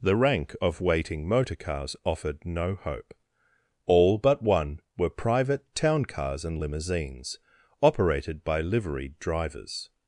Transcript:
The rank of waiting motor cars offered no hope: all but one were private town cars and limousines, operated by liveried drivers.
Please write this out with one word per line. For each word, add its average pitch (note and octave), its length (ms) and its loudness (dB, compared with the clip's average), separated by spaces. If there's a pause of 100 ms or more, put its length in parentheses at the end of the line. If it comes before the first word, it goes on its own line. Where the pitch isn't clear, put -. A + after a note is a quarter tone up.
The F#2+ 120 4
rank A#2 460 2
of F2 200 0
waiting E2 460 0
motor A#2 300 0
cars C#2+ 480 -8
offered D#2 400 -4
no F2 300 -4
hope: - 380 -10 (760)
all F2+ 320 6
but C3+ 240 2
one D#2+ 380 0 (160)
were F2 120 0
private B2+ 540 -2 (120)
town D#3 300 2
cars C#2 400 -6
and D#2+ 140 -4
limousines, D#2 800 -4 (420)
operated D#2+ 640 2
by D#2+ 180 -2
liveried D#2+ 600 -4
drivers. D#2+ 680 -6 (180)